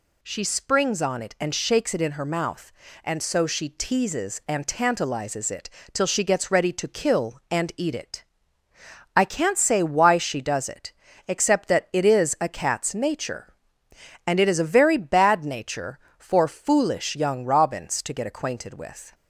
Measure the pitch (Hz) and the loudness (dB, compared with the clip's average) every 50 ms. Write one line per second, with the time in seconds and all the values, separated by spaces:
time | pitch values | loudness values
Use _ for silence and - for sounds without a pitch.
0 | _ _ _ _ _ - - 220 202 - - - _ - 269 277 285 262 220 160 | _ _ _ _ _ -10 -8 -6 -6 -4 -6 -6 _ 0 2 2 2 0 0 -2
1 | 160 135 127 120 110 104 - _ 151 151 143 - - - 233 226 220 - - 170 | -2 -2 -2 -6 -8 -12 -8 _ -6 -4 -4 -4 0 2 2 2 2 0 -2 -2
2 | 160 151 147 147 139 143 165 170 160 120 - - - - _ _ - - - - | -2 -2 -2 -6 -6 -4 -2 -2 -2 -4 -6 -8 -18 -20 _ _ -20 -20 -20 -10
3 | _ - 160 156 - - - 175 165 156 - - 160 147 _ - - - 254 254 | _ -6 -4 -4 -4 -2 0 2 2 2 0 -4 -6 -8 _ -8 -4 -2 0 -2
4 | 254 208 165 123 98 98 - - _ - 151 147 - - - - 247 247 240 - | 0 -2 -2 -6 -6 -6 -10 -10 _ -6 -4 -4 -4 -6 -6 -2 -2 -2 0 0
5 | 170 131 123 113 107 107 - 110 107 - 101 87 _ - - - - - _ - | -2 -2 -2 -6 -6 -8 -8 -6 -6 -6 -8 -8 _ -18 -20 -20 -20 -12 _ 0
6 | 196 175 - - 196 185 190 185 - - 190 180 175 180 175 - - - _ - | 0 0 2 0 2 2 2 0 2 2 2 2 2 2 -2 -4 -10 -10 _ -4
7 | - 302 247 160 120 113 120 - _ _ 170 170 170 165 - - 175 165 - 101 | 0 2 2 2 0 -4 -10 -16 _ _ -2 -2 -2 -4 -6 -4 -4 -4 -4 -6
8 | - _ - - _ _ _ _ _ _ _ _ _ _ _ _ - - - - | -10 _ -18 -20 _ _ _ _ _ _ _ _ _ _ _ _ -20 -20 -20 -20
9 | - _ _ 185 190 - - - 320 381 392 - - - 240 202 175 160 143 147 | -20 _ _ 0 0 2 0 -2 0 0 0 0 0 2 2 2 0 0 4 6
10 | 165 175 175 175 - - - 143 127 147 143 139 131 - - - - - _ _ | 6 6 6 4 0 -4 -6 -6 -4 -2 -2 -2 -4 -6 -12 -14 -18 -20 _ _
11 | _ - - - _ - 185 - - - 208 190 - - 185 151 - _ - 185 | _ -20 -20 -18 _ -8 -4 -2 2 2 2 2 2 2 2 2 2 _ -2 2
12 | 180 208 220 208 170 151 - _ - 175 - - 190 - - - - - - 202 | 4 6 6 6 4 0 0 _ -6 -6 -6 -2 0 0 0 0 -4 -6 -4 -2
13 | 262 311 302 - - - 90 - - _ _ _ _ _ _ _ _ _ - - | -4 -4 -4 -4 -8 -10 -10 -12 -14 _ _ _ _ _ _ _ _ _ -20 -20
14 | - - - - _ 175 175 180 196 196 180 160 165 160 170 247 285 320 320 269 | -20 -20 -20 -8 _ -2 2 2 2 2 2 0 -2 4 6 6 6 6 4 0
15 | 170 135 - 180 190 202 214 185 147 147 135 117 107 - - - 87 95 - _ | -2 2 4 4 6 6 4 2 -2 -8 -8 -8 -10 -10 -10 -10 -10 -12 -12 _
16 | _ _ _ _ - - - 185 160 - - - _ - 294 294 254 170 117 - | _ _ _ _ -6 2 4 4 4 2 -2 -8 _ 2 2 2 2 0 -2 -4
17 | - - - 143 151 143 135 127 123 123 131 151 160 147 107 95 85 - - - | -6 -8 -4 -2 -2 -2 -2 -4 -2 2 4 4 4 4 0 -10 -8 -8 -8 -8
18 | - - 127 - 117 104 - - - 131 123 117 - 101 - - - - - - | -8 -8 -8 -8 -8 -8 -8 -6 -6 -6 -6 -6 -10 -14 -14 -14 -14 -14 -16 -18
19 | - - _ _ _ | -20 -20 _ _ _